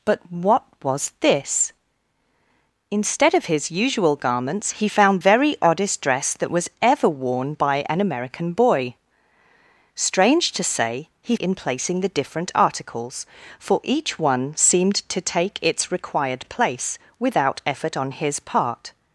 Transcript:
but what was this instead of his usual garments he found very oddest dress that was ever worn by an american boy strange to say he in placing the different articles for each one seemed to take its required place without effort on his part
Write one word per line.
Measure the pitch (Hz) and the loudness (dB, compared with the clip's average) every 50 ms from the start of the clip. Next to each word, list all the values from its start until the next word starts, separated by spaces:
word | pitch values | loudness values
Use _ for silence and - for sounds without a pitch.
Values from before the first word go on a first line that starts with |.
| _ | _
but | 214 208 - _ 175 | 0 -2 -2 _ -12
what | 175 175 175 196 220 - _ _ _ _ | -10 -2 2 2 2 2 _ _ _ _
was | - 139 131 143 - - _ _ | -4 -2 -2 -2 -4 -8 _ _
this | - 302 185 139 139 - - - - - _ _ _ _ _ _ _ _ _ _ _ _ _ _ _ _ _ _ _ _ _ _ _ _ | 2 2 2 2 0 -4 -2 -2 -2 -2 _ _ _ _ _ _ _ _ _ _ _ _ _ _ _ _ _ _ _ _ _ _ _ _
instead | 208 208 208 - - - 285 320 - | -4 -2 -2 -2 0 2 4 4 4
of | 339 - | 2 0
his | - 165 147 - - | 0 -2 -2 -2 -4
usual | 160 180 226 269 254 240 185 156 147 | -4 -2 -2 0 0 2 2 2 2
garments | - - 127 123 123 123 135 165 202 - - - | 2 0 0 0 0 -2 -4 -4 -4 -4 -6 -4
he | - 214 | -2 -4
found | 202 - 208 202 196 196 180 | 0 4 4 6 6 4 4
very | - 196 208 240 285 302 - - | 4 4 6 6 4 0 0 2
oddest | - 170 165 170 202 202 - - | 2 2 2 2 -2 -4 -4 -4
dress | - 139 127 135 - - - | 0 -2 0 0 -2 -6 -4
that | - 170 127 | -4 -4 -2
was | 160 175 170 - _ _ | -2 -2 -4 -4 _ _
ever | - 233 285 - - 196 | 2 2 2 4 2 0
worn | 151 135 131 123 127 127 131 143 151 | 0 0 -4 -2 -2 -2 -2 -4 -2
by | _ 151 143 139 139 - - | _ 0 0 2 0 -2 -2
an | 156 175 | 0 0
american | 208 190 143 120 123 131 - - 170 170 170 | 0 0 -2 -4 -6 -8 -6 -6 -6 -4 0
boy | - 240 247 185 139 127 123 - _ _ _ _ _ _ _ _ _ _ _ _ _ _ _ _ _ _ _ _ | 2 4 4 4 2 0 -4 -8 _ _ _ _ _ _ _ _ _ _ _ _ _ _ _ _ _ _ _ _
strange | - - - - 190 185 233 294 349 - - - | -6 -6 -2 2 4 4 4 4 2 2 -2 -4
to | - 185 | -4 -4
say | - - - 117 113 117 127 156 _ _ _ | -4 -2 -2 -2 -2 -2 -8 -10 _ _ _
he | _ - 240 | _ -2 -2
in | - - 180 190 | -2 0 -4 -4
placing | - - 143 127 127 - - 175 185 | -2 -4 -4 -4 -4 -4 -4 -2 -2
the | 185 190 _ | -2 -2 _
different | 147 135 - - 156 175 - - | -2 -4 -2 -6 -6 -6 0 2
articles | - 196 160 - - 147 - - 120 117 123 - - - _ - - - - - _ | 2 2 2 2 -4 -12 -10 -8 -8 -8 -8 -10 -14 -14 _ -18 -20 -20 -20 -20 _
for | - - 202 170 - | -2 0 0 0 2
each | - 247 320 311 - - | -2 -2 -2 -2 -6 -6
one | - 160 143 127 127 131 143 151 | 0 0 2 2 0 -2 -4 -2
seemed | - - - - 180 180 196 202 - - _ | 0 2 4 4 4 4 2 0 0 -4 _
to | - 190 | -8 -6
take | - - - 175 175 202 _ - | -6 -2 -2 0 -2 -2 _ -2
its | - 165 156 - - - | -2 -2 0 -2 -4 -4
required | 180 175 - - - 160 143 131 127 127 - | -6 -6 -6 -4 -2 -2 -2 -2 -4 -6 -10
place | _ - - 240 180 123 127 - - - - _ _ _ _ | _ -2 -2 -2 -2 -2 -6 -8 -10 -10 -12 _ _ _ _
without | 233 262 - 160 139 135 - - _ | -4 0 2 2 2 2 0 0 _
effort | 147 147 - - 160 - | -6 -4 -4 -6 -4 -4
on | 151 135 135 | -4 -4 -4
his | 135 - 165 147 143 - | -4 -4 -4 -4 -4 -4
part | _ - - - 151 120 117 _ - - _ _ _ _ | _ -2 -2 0 0 0 -4 _ -12 -20 _ _ _ _